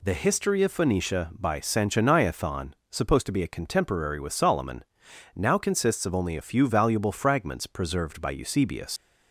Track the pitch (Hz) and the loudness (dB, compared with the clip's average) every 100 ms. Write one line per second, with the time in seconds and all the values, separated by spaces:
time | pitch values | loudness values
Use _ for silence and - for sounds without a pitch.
0 | - 90 196 202 202 196 190 - 156 95 | -2 0 0 0 0 2 2 2 2 2
1 | - 92 82 80 90 73 - 113 104 117 | 2 -2 -4 -4 -4 -2 -2 0 2 4
2 | 113 165 98 - 82 69 67 - _ - | 4 4 4 0 -4 -4 -8 -14 _ -4
3 | 120 143 - 95 85 - 82 190 185 90 | 4 4 4 -2 -2 -6 -2 -2 0 -2
4 | 76 73 69 - 170 82 65 60 - _ | -2 -4 -6 0 2 2 -4 -10 -14 _
5 | - - - 92 101 196 - 190 120 - | -20 -20 -16 -2 0 0 0 2 2 0
6 | 95 92 87 78 - 117 135 107 113 107 | -2 0 0 -4 -2 2 4 4 4 2
7 | 101 - 139 139 92 62 - - 87 90 | 0 0 0 0 -2 -8 -8 -4 -2 -2
8 | 80 - 71 69 - 143 123 55 - - | -4 -4 -6 -6 -2 0 0 -2 -8 -12
9 | _ _ _ | _ _ _